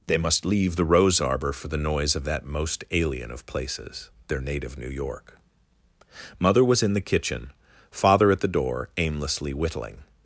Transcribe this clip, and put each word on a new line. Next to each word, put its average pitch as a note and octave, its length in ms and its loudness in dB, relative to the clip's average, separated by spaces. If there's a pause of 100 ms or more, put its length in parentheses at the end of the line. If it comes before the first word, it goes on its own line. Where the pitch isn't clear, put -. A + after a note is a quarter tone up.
They D#2+ 100 2
must E2 280 0
leave F#2 300 0
the F2 100 2
rose F2+ 360 6
arbor C#2 320 -2
for - 140 -10
the C#2+ 100 -4
noise D2 380 0
of D2 100 -4
that D2+ 200 -4
most D2 460 -4
alien C2 400 -2
of B1 140 -14
places, - 640 -10 (180)
their C#2 140 -4
native C2 360 -6
New B1 120 -10
York. C2+ 480 -8 (1000)
Mother G2+ 260 4
was B2 180 4
in G2+ 100 0
the G2+ 80 0
kitchen; A#1+ 500 -2 (400)
Father G2+ 400 6
at F#2+ 100 2
the - 60 0
door, B1+ 500 -2
aimlessly D2 560 -2
whittling. C#2 460 -4 (260)